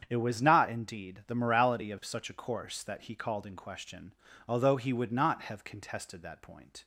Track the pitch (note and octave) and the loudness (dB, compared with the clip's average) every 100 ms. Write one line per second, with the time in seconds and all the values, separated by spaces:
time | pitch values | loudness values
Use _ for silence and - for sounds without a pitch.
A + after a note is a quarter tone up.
0 | - A#2+ A#2 A2 C#3+ D#3+ A#2+ A#2 G#2+ A2 | -4 -2 -2 4 6 8 6 0 -6 -10
1 | F#2+ F#2+ - A#2+ A#2+ A2+ B2 A#2 G#2 G2+ | -12 -14 -4 0 4 6 6 4 -4 -8
2 | - A#2 - - - A2 F#2 - - G2 | -8 -8 -8 -12 -6 -6 -6 -10 -10 -10
3 | - G#2+ - G#2 G2+ F#2 - F2+ - F2 | -10 -8 -4 -4 -6 -14 -12 -12 -12 -14
4 | E2+ _ _ - - A#2+ C3+ C3+ B2+ A#2+ | -18 _ _ -20 -2 4 4 4 0 -2
5 | A#2+ A#2+ D#3 A2+ - G#2+ - G#2 - G#2 | 0 2 2 0 -6 -12 -12 -14 -10 -10
6 | - F2+ E2 D#2 - E2 B1 - | -10 -14 -14 -14 -18 -20 -20 -20